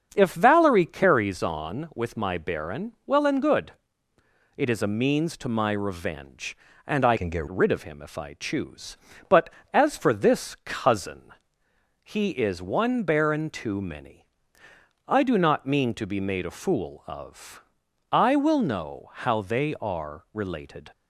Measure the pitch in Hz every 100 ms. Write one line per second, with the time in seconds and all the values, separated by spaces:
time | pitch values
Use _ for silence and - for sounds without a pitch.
0 | _ - 190 - 233 330 320 214 165 -
1 | 190 135 101 92 98 78 78 110 160 113
2 | 117 - 98 90 80 80 80 117 226 _
3 | - 285 294 277 302 165 - _ _ _
4 | _ _ _ _ _ - 135 113 104 104
5 | 135 147 165 - 131 113 107 104 101 87
6 | 90 73 69 64 - - _ - - 147
7 | 127 113 87 85 73 95 202 110 - 71
8 | 71 - 73 73 - 156 69 64 - -
9 | _ - - 175 - - _ 208 294 -
10 | 160 104 185 254 - - - - 135 107
11 | 80 69 - - _ _ _ _ _ _
12 | _ 214 202 127 107 90 92 139 233 254
13 | 170 151 151 151 156 - 113 101 95 73
14 | 67 - _ _ _ _ - - _ _
15 | - 254 269 220 165 143 135 143 127 110
16 | 104 101 95 95 85 - - 143 78 73
17 | - 73 67 - - - _ _ _ _
18 | _ 151 220 285 285 302 185 98 76 67
19 | - - 131 110 95 117 151 - 110 87
20 | 76 76 _ 107 98 80 71 78 71 _